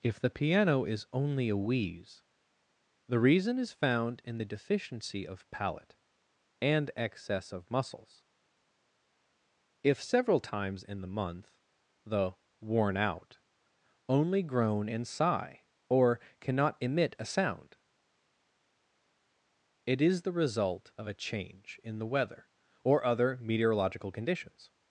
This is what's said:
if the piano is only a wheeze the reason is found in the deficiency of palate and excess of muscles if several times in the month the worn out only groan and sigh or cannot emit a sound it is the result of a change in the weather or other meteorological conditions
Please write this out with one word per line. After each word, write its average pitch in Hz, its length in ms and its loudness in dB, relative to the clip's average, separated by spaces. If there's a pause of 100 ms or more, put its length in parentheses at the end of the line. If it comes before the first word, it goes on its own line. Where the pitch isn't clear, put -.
if 117 180 -2
the 123 120 0
piano 156 520 2
is 107 300 -4
only 135 340 0
a 104 100 2
wheeze 98 640 -4 (840)
the 120 120 2
reason 185 400 6
is 247 120 -4
found 120 540 0
in 117 140 -8
the 110 80 -4
deficiency 107 840 -6
of 92 240 -14
palate - 440 -6 (680)
and 147 340 0
excess 107 560 -6
of 90 180 -12
muscles - 540 -6 (1600)
if 139 180 4
several 233 380 2
times 98 440 -4
in 101 180 -10
the 92 120 -8
month 92 460 -6 (460)
the 101 300 0 (260)
worn 107 340 2
out 95 440 -2 (680)
only 165 340 2
groan 113 460 0
and 117 180 -4
sigh 147 600 -2 (240)
or 127 320 4 (180)
cannot 135 400 0
emit 143 400 0
a - 60 -6
sound 117 500 -4 (2000)
it 131 140 2
is 175 220 4
the 185 100 -4
result 107 640 0
of 107 100 -10
a 104 80 -6
change - 680 -8
in 110 140 -10
the 110 100 -6
weather 123 420 -4 (340)
or 139 200 4
other 123 340 2
meteorological 110 720 0
conditions - 580 -6 (220)